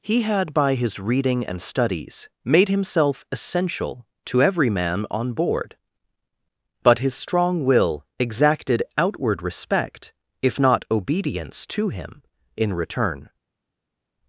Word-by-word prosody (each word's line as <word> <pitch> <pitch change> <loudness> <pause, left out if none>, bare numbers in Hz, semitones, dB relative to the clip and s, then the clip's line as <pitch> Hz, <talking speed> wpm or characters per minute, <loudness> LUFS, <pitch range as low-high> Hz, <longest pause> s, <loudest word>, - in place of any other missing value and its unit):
He 230 +3 0
had 195 -7 -1
by 140 -3 +2
his 120 -5 -2
reading 125 +3 0
and 90 -1 -5
studies 95 - -1 0.2
made 170 - +5
himself 175 -8 +1
essential 175 -9 -1 0.2
to 125 - +2
every 150 -3 +3
man 90 0 -2
on 120 +3 -3
board, - - -2 1.1
but 120 -1 +6
his 135 0 0
strong 175 +2 +3
will 120 - +2 0.2
exacted 125 +1 +2 0.2
outward 135 - 0
respect, 90 0 -3 0.3
if 130 0 +1
not 130 -2 +3
obedience 125 - -2
to 215 0 -2
him, 90 - -11 0.3
in 110 -3 -1
return. 85 -1 -3
130 Hz, 120 wpm, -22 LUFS, 110-165 Hz, 1.1 s, but